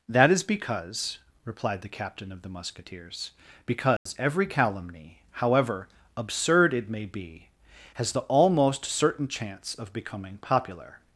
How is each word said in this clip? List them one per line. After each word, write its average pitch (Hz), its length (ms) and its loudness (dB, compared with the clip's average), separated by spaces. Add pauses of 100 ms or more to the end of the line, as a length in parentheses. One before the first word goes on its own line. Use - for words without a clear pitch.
"That 127 220 8
is 190 100 4
because," 110 760 -4 (260)
replied 104 380 -4
the 101 60 -12
captain 98 420 -10
of 90 100 -14
the 95 80 -12
musketeers 87 800 -12 (380)
"because - 500 2
every 156 300 2
calumny, 87 720 -2 (140)
however 120 560 2 (280)
absurd 165 560 2
it 117 160 -4
may 107 160 -6
be, 90 440 -14 (460)
has - 180 -2
the - 80 0
almost 143 640 4
certain 151 420 0
chance 101 460 -8
of 107 220 -12
becoming 98 420 -8
popular." 98 640 -2 (160)